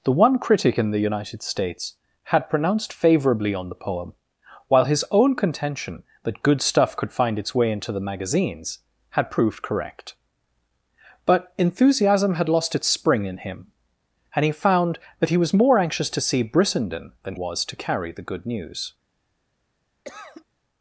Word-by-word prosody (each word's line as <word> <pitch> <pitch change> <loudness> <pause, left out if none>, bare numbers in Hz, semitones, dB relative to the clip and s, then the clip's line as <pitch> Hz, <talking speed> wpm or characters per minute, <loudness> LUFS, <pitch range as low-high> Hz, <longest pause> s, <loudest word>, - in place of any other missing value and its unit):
The 130 - +2
one 230 - +5
critic 175 - +2
in 110 -3 0
the 105 0 0
United 105 -2 -5
States 90 -2 -4 0.3
had - - +1
pronounced 190 +8 -1
favorably 135 -11 +3
on 90 -2 -7
the - - -11
poem, 90 -3 -7 0.5
while 130 -1 +6
his 150 +2 +1
own 250 +7 +5
contention 145 - -4 0.2
that - - -6
good 145 -1 +3
stuff - - +3
could - - -5
find 115 -4 0
its 105 - -5
way 120 -3 +2
into 105 +2 -5
the 100 - -4
magazines 95 -1 -3 0.3
had - - -1
proved - - -1
correct. - - -7 1.1
But 180 0 +2
enthusiasm 200 0 +3
had 170 -1 -1
lost 165 0 +1
its 150 - -1
spring 100 - +2
in 95 -1 -8
him, - - -11 0.7
and 145 - +2
he 155 - +3
found 175 0 +2 0.2
that 165 - +1
he 170 - +2
was 170 0 +1
more 240 +5 +6
anxious 165 -5 0
to 145 - -3
see 130 -1 +1
Brissenden 110 - 0
than 95 - -9
was 90 -1 -3
to - - -10
carry 85 0 -4
the - - -14
good 90 -2 -9
news. 120 -3 -7
145 Hz, 160 wpm, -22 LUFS, -, 1.1 s, while